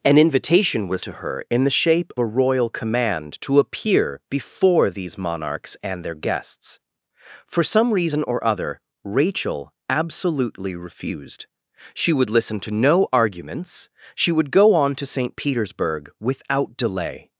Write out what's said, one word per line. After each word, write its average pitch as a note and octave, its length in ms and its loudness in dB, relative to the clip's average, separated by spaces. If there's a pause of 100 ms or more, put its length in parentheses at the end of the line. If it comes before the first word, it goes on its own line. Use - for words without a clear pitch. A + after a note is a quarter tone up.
An C#3 140 6
invitation D3+ 680 4
was F2+ 160 -2
to F2+ 180 -10
her C2+ 300 -6
in A#2+ 120 2
the C3+ 140 2
shape E3+ 440 2
a A#2+ 60 2
royal B2+ 440 0
command A2 720 -2
to C#3 160 2
appear B2 720 0
before C#3+ 640 2
these F#2 260 -8
monarchs D#2+ 640 -4
and F#2 240 -8
their E2 80 -6
guests. - 680 -6 (640)
For - 200 -2
some A#3 280 2
reason E3 320 0
or A#2+ 200 -4
other F2 380 -2 (220)
Rachel G2+ 720 -2 (160)
absolutely C3+ 840 -2
refused. F2 720 -10 (480)
She - 180 0
would C3 160 2
listen A2 300 0
to G#2 120 -8
no C#3+ 400 2
arguments. G#2+ 800 -2 (240)
She - 180 0
would D3+ 200 0
go G3+ 240 6
on C#3+ 180 2
to C#3 140 -6
Saint - 300 -4
Petersburg F#2+ 720 -2 (100)
without B2+ 560 -2
delay. F2+ 540 -4 (100)